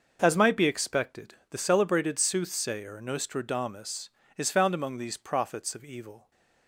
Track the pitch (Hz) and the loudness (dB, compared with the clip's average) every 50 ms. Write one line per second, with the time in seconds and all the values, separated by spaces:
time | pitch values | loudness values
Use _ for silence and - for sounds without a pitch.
0 | _ _ _ - - 170 160 180 214 226 226 226 175 151 - - - - - 139 | _ _ _ 4 4 6 6 6 4 4 6 4 4 4 4 0 -6 -2 0 -2
1 | 123 - - - 117 - - _ _ _ - 131 - - 180 196 208 180 180 165 | -2 -2 -8 -16 -16 -16 -20 _ _ _ -10 -6 2 4 4 4 4 4 2 2
2 | 151 156 147 - - - - 185 180 - - - - 123 110 104 101 101 104 107 | 2 0 -2 0 -2 0 0 -2 -2 -2 -4 -6 -4 -4 -6 -6 -8 -12 -14 -10
3 | 117 123 135 139 - - - 135 120 117 131 123 123 117 98 101 113 - - - | -6 -6 -4 -4 -6 -4 -6 -6 -4 -2 -2 -2 -2 -4 -6 -10 -10 -10 -10 -10
4 | - - _ _ _ _ _ - 147 - - 190 185 190 180 160 143 135 127 120 | -10 -14 _ _ _ _ _ -4 -4 2 4 4 4 4 2 -2 -4 -6 -4 -6
5 | 120 117 110 - _ - - 131 120 - - 110 - - - 120 127 147 127 120 | -6 -8 -8 -10 _ -2 0 0 0 0 -4 -8 -8 -8 -10 -10 -14 -14 -14 -14
6 | 113 107 104 113 _ _ _ _ _ _ _ _ _ | -14 -14 -18 -20 _ _ _ _ _ _ _ _ _